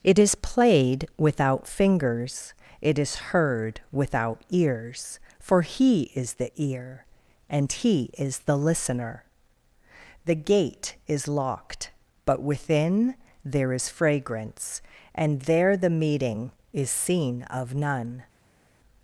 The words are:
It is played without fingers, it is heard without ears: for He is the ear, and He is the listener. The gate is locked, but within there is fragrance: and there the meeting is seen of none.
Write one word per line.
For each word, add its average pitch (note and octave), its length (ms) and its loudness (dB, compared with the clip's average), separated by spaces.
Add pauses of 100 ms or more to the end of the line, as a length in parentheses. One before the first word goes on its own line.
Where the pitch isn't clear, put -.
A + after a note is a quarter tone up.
It F#3 140 4
is G#3 180 4
played D3+ 720 2 (100)
without C#3+ 500 0
fingers, C3+ 840 0 (280)
it D3 160 2
is C#3+ 180 -2
heard A#2+ 680 -2 (100)
without B2 580 -2
ears: B2 720 -2 (200)
for F#3 220 2
He A3+ 540 2
is B2+ 180 -4
the - 220 -6
ear, C3 500 -6 (420)
and C#3+ 240 -2
He F3+ 460 0
is C3+ 300 -6
the D3 80 2
listener. B2+ 680 -2 (1000)
The E3+ 100 2
gate D#3+ 600 0 (120)
is D3 200 -2
locked, C#3 640 -4 (340)
but C3+ 160 2
within E3 720 0 (320)
there C3 280 0
is B2+ 160 -4
fragrance: C3+ 920 -2 (340)
and D3+ 260 0
there E3 340 4
the F3+ 160 2
meeting C3 600 -2 (200)
is C#3 180 -2
seen C3 600 -2
of B2+ 240 -8
none. B2+ 480 -4 (800)